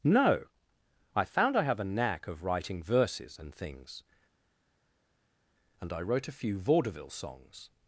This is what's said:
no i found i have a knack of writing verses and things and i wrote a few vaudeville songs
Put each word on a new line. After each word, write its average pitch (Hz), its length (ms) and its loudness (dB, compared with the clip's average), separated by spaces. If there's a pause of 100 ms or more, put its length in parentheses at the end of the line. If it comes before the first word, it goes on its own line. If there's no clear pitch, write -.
no 170 420 6 (680)
i 98 100 2
found 254 300 0
i 208 80 4
have 127 160 0
a 101 60 -2
knack 98 420 -2
of 80 160 -8
writing 90 380 -2
verses 110 560 0
and 76 160 -14
things 67 500 -12 (1800)
and 85 120 -6
i 85 80 -4
wrote 120 280 0
a 135 40 -12
few 104 260 -4
vaudeville 95 520 2
songs 65 580 -14 (180)